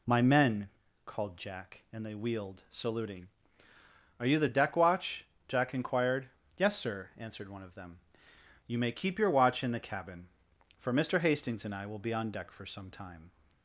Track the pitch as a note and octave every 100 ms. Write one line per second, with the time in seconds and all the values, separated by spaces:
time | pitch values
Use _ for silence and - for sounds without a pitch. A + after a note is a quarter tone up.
0 | - A#2+ B2 D3 C3+ G#2 G2+ _ _ _
1 | - - G#2 E2+ G#2 F#2 F#2 - _ A2
2 | A2 G#2 A#2 A2+ G2 F#2 _ - A#2+ A2+
3 | A2 F#2+ F2+ _ _ _ - - - _
4 | _ _ B2 D#3 D3 C3 D3 E3+ E3+ F#3
5 | - - - _ - B2+ B2+ C3 A#2+ B2+
6 | B2 C3 C3 _ _ - G3 G#3 B2 G2
7 | F#2+ - A2+ - G2 G2 F#2 F#2 F2+ F2
8 | _ _ - - - - - A#2+ A#2+ -
9 | F#3+ F#3 G#3 C#3 B2+ - B2+ A#2 - G2+
10 | F2+ F2 F2+ _ _ _ _ _ C3 B2+
11 | D#3+ F3+ E3 D3 - A2+ A2 G2 G2+ G#2+
12 | G#2+ A2+ A2+ G2+ F2+ - F#2+ - F#2 -
13 | F#2+ E2+ E2 _ _ _